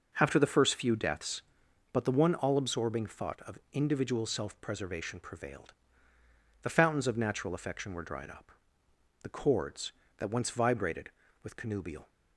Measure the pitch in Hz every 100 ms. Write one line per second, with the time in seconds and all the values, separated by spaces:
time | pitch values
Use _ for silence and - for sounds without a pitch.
0 | _ - 151 151 139 - 135 - 127 110
1 | 80 76 - - _ _ _ _ _ 131
2 | 131 131 165 170 135 139 131 - 113 113
3 | 110 - 90 - - 107 _ 139 147 139
4 | 123 120 113 - 104 - - 101 95 85
5 | - 87 - 80 69 69 - _ _ _
6 | _ _ _ _ _ _ - - 165 147
7 | 127 113 110 104 98 87 95 - 104 87
8 | 82 69 71 - - - _ _ _ _
9 | _ _ - - 151 110 73 - - _
10 | _ _ 101 117 117 - 117 120 92 -
11 | - _ _ _ 107 - 113 104 85 73
12 | - _ _